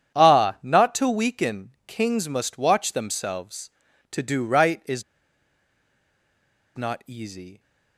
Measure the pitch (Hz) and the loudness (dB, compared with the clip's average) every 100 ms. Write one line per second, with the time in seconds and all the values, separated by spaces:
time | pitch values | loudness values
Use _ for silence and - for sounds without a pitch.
0 | _ 147 160 139 104 - 127 165 240 - | _ 6 8 8 4 -4 0 4 4 0
1 | 269 220 233 - 135 101 98 _ - - | -2 0 -2 -2 -6 -6 -14 _ -18 -4
2 | 226 233 156 131 - - 143 208 - 131 | -2 -2 -4 -6 -6 -4 0 0 -2 -8
3 | 107 - 104 92 90 - - _ _ _ | -8 -8 -8 -8 -10 -18 -18 _ _ _
4 | _ - 127 139 117 135 160 165 - 127 | _ -10 -4 -4 2 4 4 0 -8 -10
5 | - _ _ _ _ _ _ _ _ _ | -10 _ _ _ _ _ _ _ _ _
6 | _ _ _ _ _ _ _ - 117 117 | _ _ _ _ _ _ _ -10 -8 -8
7 | - 120 107 95 90 98 _ _ _ | -12 -14 -12 -14 -18 -20 _ _ _